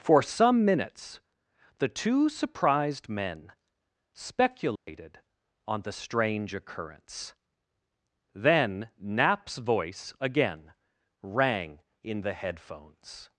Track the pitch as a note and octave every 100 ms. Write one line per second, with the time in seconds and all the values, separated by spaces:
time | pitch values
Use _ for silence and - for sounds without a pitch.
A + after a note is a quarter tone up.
0 | - D3+ C3 - A#3 A#3+ G#3 F3 A2+ -
1 | - - _ _ _ _ _ _ C3+ -
2 | G#3+ C4+ D4+ - C#4 - D#3 C#3+ D3 C#3
3 | - G#2 F#2+ D#2+ E2+ _ _ _ _ _
4 | _ - - - B3+ - D3+ G#2+ - D#2
5 | D#2+ - _ _ _ _ - G#2+ G2+ -
6 | - A#2 A2 G#2+ G2+ G2 - - D#2+ D2+
7 | - - - _ _ _ _ _ _ _
8 | _ _ _ G2 B2 E3 A#2 F#2+ A2+ _
9 | G2+ G#2+ D3+ G3 - - A#2 A2 E2+ F#2+
10 | - - C3 C3+ A#2 D#2+ D#2+ _ _ _
11 | _ _ G2 A2 C3+ G#2+ D#2+ D2+ _ _
12 | A2 G#2+ G2+ F#2 F#2+ E2+ - D#2 D#2 _
13 | - - -